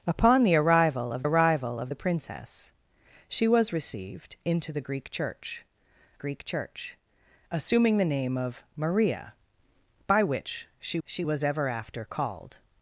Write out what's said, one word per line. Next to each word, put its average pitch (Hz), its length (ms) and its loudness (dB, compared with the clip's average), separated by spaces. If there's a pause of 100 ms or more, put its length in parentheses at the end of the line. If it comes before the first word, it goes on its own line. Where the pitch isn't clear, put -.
Upon 247 360 4
the 180 120 6
arrival 151 580 4
of 127 120 -6
arrival 147 580 2
of 127 120 -6
the 143 60 -4
princess, - 760 -6 (580)
she - 180 2
was 226 260 4
received 110 720 -4
into 170 280 -2
the 143 80 -4
Greek 139 300 -8
church - 520 -8 (540)
Greek - 280 -8
church, - 500 -8 (560)
assuming 220 460 4
the 196 60 4
name 135 320 0
of 127 280 -6 (120)
Maria, 160 580 0 (760)
by 208 160 6
which - 420 -4 (140)
she - 260 -4
she - 160 -6
was 151 220 0
ever 147 240 0
after 117 380 -6
called. 110 520 -6 (240)